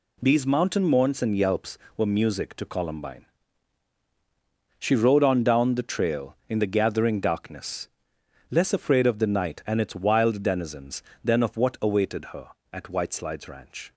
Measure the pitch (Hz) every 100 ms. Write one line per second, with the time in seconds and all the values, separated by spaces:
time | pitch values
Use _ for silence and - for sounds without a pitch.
0 | _ _ 127 147 131 139 180 202 185 131
1 | 131 139 117 101 95 90 - - - -
2 | 107 101 113 95 78 - - 92 85 78
3 | 71 64 _ _ _ _ _ _ _ _
4 | _ _ _ _ _ _ _ _ - 123
5 | 120 143 139 127 120 117 123 123 120 -
6 | 90 73 69 _ _ 110 101 104 110 107
7 | 113 107 92 82 - 76 - - - _
8 | _ _ _ _ _ 143 185 185 - 131
9 | 123 107 107 101 90 - - 110 107 98
10 | 95 110 113 104 101 92 82 76 69 -
11 | - - 117 117 120 113 123 - 107 101
12 | 95 82 73 73 65 - _ 90 - 90
13 | 87 - 82 78 - 69 64 - -